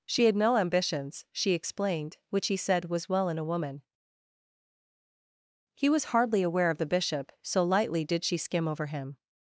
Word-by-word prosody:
She 240 - +3
had 220 -2 +6
no 220 +4 +4
ambitions, 175 -7 0
she 195 - +1
explained, 170 -2 -2
which 195 0 0
he 195 - 0
said 185 -2 +1
was 170 0 -4
well 190 -1 +1
in 160 - -3
a 160 - -3
woman. 155 -4 -4 1.9
He 280 0 +2
was 305 -1 +3
hardly 230 -4 +3
aware 175 0 +2
of 160 - -1
the 165 - -1
Bishop, 155 -5 -1
so 185 -2 +1
lightly 180 -3 +1
did 170 +2 -2
she 175 - +1
skim 165 0 -2
over 155 0 -3
him. 140 -2 -8
175 Hz, 180 wpm, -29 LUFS, 160-195 Hz, 1.9 s, had